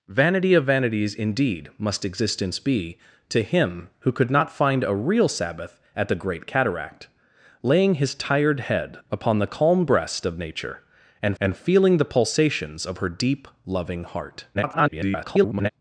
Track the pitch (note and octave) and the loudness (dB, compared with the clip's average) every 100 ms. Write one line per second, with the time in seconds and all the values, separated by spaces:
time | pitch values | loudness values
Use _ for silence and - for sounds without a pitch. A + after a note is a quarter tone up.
0 | - G2+ D#3 F#3+ F#3 F3 C3+ C3+ B2 G#2+ | -2 2 2 2 4 4 4 2 2 0
1 | G#2 G2+ A2 G#2 C#3 E2+ C#2+ - G#2 F#2+ | -2 -2 -2 0 0 -2 -10 -4 -4 -2
2 | G2 F2+ G#2+ - F#2+ - C#3 B2 E2 - | -6 -2 -2 -2 -4 -2 -2 -2 -2 -12
3 | _ _ _ A#2+ G#2+ F3+ A2 F2 - _ | _ _ _ -2 2 2 0 -2 -14 _
4 | C3 - A#2+ C#3+ D#3 - C#3 C3+ A#2+ G2+ | -2 0 2 2 0 0 0 2 0 0
5 | B2+ A3+ F3 - E2+ E2 E2+ _ _ - | 0 2 2 0 -6 -6 -12 _ _ -6
6 | G2+ F#2 F#2+ E2 - C3+ B2 E2+ D2 - | -2 -2 -2 -6 -4 -2 0 -2 -10 -14
7 | - _ _ _ _ _ A#2+ E3 G3 D#3 | -20 _ _ _ _ _ 2 4 4 2
8 | C#3 - - C#3+ D3 C#3 - G2+ D2 - | -2 -4 -2 0 2 0 -2 -4 -4 -14
9 | _ G#2+ A#2+ G#2+ G2+ - D#3 F3+ E3 G#2 | _ -4 0 0 0 0 2 2 4 2
10 | D#2+ - F#2 E2 E2 - - - _ _ | 0 -6 -6 -6 -8 -8 -10 -12 _ _
11 | _ _ G#2 G2 G2 F#2+ - F#3+ F#3+ F3 | _ _ -4 0 -2 -2 2 4 6 4
12 | C#3 B2+ A2+ - D#3 - D2+ D#2 F2 F2+ | 2 2 2 2 0 0 -8 -10 -10 -4
13 | F#2+ E2 B2 C#3+ - _ - F#2 F2 F2 | -4 0 -2 -2 -6 _ -6 -4 -4 -8
14 | E2+ F2 D2 - - G2+ F#2 - D3 - | -8 -10 -10 -16 -8 -4 -4 0 0 0
15 | G2 F#2+ - G3 F#3+ G2 G2+ _ | -2 -2 0 2 2 0 -4 _